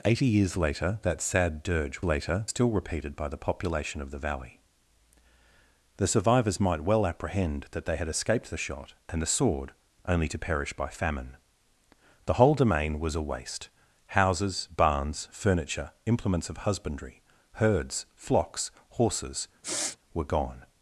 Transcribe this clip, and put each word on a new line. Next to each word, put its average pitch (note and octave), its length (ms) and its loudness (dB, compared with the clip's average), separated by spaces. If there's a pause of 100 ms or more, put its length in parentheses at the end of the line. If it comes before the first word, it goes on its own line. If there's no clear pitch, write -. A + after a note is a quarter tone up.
Eighty A#2 220 4
years G#2 320 4
later E2+ 460 0
that E2+ 180 0
sad E2+ 400 0
dirge D#2 420 -2
later E2 420 0
still B2 240 2
repeated D#2 440 -4
by D2 140 -6
the D#2 80 -8
population D#2+ 640 -4
of C#2 80 -8
the C#2+ 100 -10
valley. C#2 420 -6 (1400)
The G2 100 2
survivors A2+ 520 4
might E2+ 260 0
well G#2 200 4
apprehend D#2+ 680 -2
that D#2+ 120 -6
they D#2+ 120 -2
had D#2+ 120 -2
escaped A2 420 -2
the E2+ 80 -8
shot - 380 -10 (140)
and E2 120 -2
the - 140 0
sword D2 380 0 (340)
only E2 220 2
to D#2+ 100 -6
perish C#2+ 340 -2
by C#2 160 -4
famine. C2 480 -4 (880)
The E2 80 0
whole C#3 200 8
domain D#2 460 2
was D#2+ 160 -2
a E2 60 -2
waste. B1+ 480 -8 (380)
Houses, F#2+ 680 0
barns, D2 580 2
furniture, E2 580 0 (160)
implements G2 420 0
of E2+ 100 -10
husbandry, D2+ 640 -6 (320)
herds, F#2 600 0
flocks, - 560 -2 (200)
horses, - 580 -2 (680)
were D#2+ 100 0
gone. B1+ 400 -2 (160)